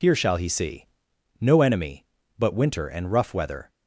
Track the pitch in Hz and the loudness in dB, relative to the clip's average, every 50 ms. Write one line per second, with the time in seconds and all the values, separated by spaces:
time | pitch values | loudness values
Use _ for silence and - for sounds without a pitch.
0 | 170 180 156 - - 104 90 85 90 85 - - 92 76 - - _ _ _ _ | 4 2 2 2 2 0 0 0 -2 -4 -4 -4 -4 -6 -6 -12 _ _ _ _
1 | _ _ _ _ _ _ _ _ 113 123 156 165 143 131 113 92 82 71 67 - | _ _ _ _ _ _ _ _ 2 4 6 6 6 4 2 0 -2 -6 -10 -16
2 | _ _ _ _ _ _ _ - 113 104 90 107 139 151 - - 76 - - 87 | _ _ _ _ _ _ _ -2 -2 -2 0 0 -2 -2 -2 -4 -8 -6 -8 -8
3 | 90 90 104 120 117 - - 92 78 71 69 65 - _ _ _ _ | -6 -2 0 -2 -2 0 -4 -6 -4 -4 -8 -12 -12 _ _ _ _